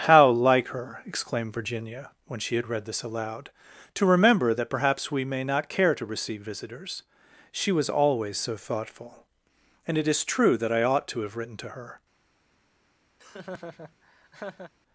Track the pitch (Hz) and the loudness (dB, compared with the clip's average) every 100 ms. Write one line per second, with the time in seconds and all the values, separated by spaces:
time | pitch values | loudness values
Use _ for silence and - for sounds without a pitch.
0 | - 160 135 120 127 127 117 131 127 113 | 8 8 8 6 4 4 2 -10 -10 -14
1 | 226 - - 120 113 113 107 117 113 120 | -10 -10 -4 -4 -4 -6 -6 -6 -8 -12
2 | 143 _ _ 117 - 120 113 113 107 107 | -16 _ _ -10 -2 -2 -2 -6 -6 -8
3 | 113 113 110 113 139 _ - - - - | -8 -6 -6 -10 -14 _ -20 -20 -16 0
4 | 190 180 214 214 123 113 120 123 139 135 | 4 6 6 6 2 2 -2 0 0 0
5 | - 143 131 135 131 139 - - 185 143 | -2 -4 -4 -4 -2 -2 -2 2 2 2
6 | 107 110 - 107 104 101 107 127 185 - | -4 -8 -6 -8 -8 -10 -12 -14 -14 -16
7 | _ _ _ - _ - - 170 135 - | _ _ _ -20 _ -4 0 0 0 2
8 | 147 123 104 98 - 110 - 113 110 - | 2 2 -4 -6 -6 -8 -6 -6 -6 -14
9 | 120 - _ _ _ _ _ _ - 156 | -20 -20 _ _ _ _ _ _ -4 0
10 | 151 147 - - 226 113 110 117 120 139 | 0 -2 -2 2 4 4 2 2 2 0
11 | - 123 104 107 117 110 120 131 117 - | -2 -8 -6 -8 -10 -12 -14 -14 -16 -20
12 | _ _ _ _ _ _ _ _ _ _ | _ _ _ _ _ _ _ _ _ _
13 | _ _ - 196 185 175 170 160 156 _ | _ _ -20 -16 -12 -12 -14 -16 -20 _
14 | _ _ _ - 202 - 175 _ _ | _ _ _ -14 -14 -14 -20 _ _